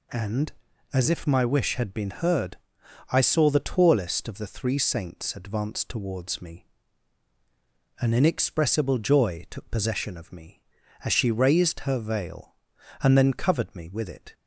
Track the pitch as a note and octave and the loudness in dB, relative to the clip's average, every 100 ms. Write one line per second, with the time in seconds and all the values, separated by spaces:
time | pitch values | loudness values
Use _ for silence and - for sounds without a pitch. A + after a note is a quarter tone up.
0 | _ A#2 G#2 A#2+ D3+ - _ _ _ C3 | _ -6 -2 -2 -4 -8 _ _ _ 0
1 | B2+ E3 - C3+ B2 C#3 - - A2 G#2+ | 2 0 2 2 2 0 0 -4 -4 -4
2 | G2+ - E3+ D#3 F2+ - _ _ - - | -6 -2 0 0 -2 -10 _ _ -20 -20
3 | - C3 C3 - D3+ C#3 - - F3+ A#2 | -2 0 2 4 4 4 0 4 6 6
4 | F2 - - G#2 G#2 - B2+ C#3 - A#2 | 0 -6 -8 -8 -10 -4 -2 -2 -2 -2
5 | F2+ - - G2+ F#2+ G#2+ G#2 - - A2+ | -6 -8 -10 -10 -4 -4 -4 -6 -8 -6
6 | G2 F#2 F2 - F2 E2+ _ _ _ _ | -6 -8 -8 -10 -10 -14 _ _ _ _
7 | _ _ _ _ _ _ _ _ _ _ | _ _ _ _ _ _ _ _ _ _
8 | A#2 A#2 D3+ - - - D#3 - C3+ B2+ | 0 4 4 2 -4 0 0 0 0 -2
9 | G#2 C#3+ G#2+ E2 - - - A2+ G2+ G2+ | 2 2 2 -4 -10 -12 -4 -4 -2 -4
10 | - F2 E2 F2 D#2+ _ _ _ _ _ | -8 -10 -14 -16 -16 _ _ _ _ _
11 | A2+ - B2 A2 C3 E3+ E3+ - C#3 B2+ | -4 0 0 2 4 4 2 -2 -4 -2
12 | A2 A2 F2 E2 - _ _ _ - - | -2 -4 -4 -10 -18 _ _ _ -20 0
13 | C3+ C3+ C3+ - - D3+ G2+ F2+ E2 G2 | 6 6 6 2 0 0 -2 -8 -8 -8
14 | F#2+ D2 - - | -8 -10 -18 -20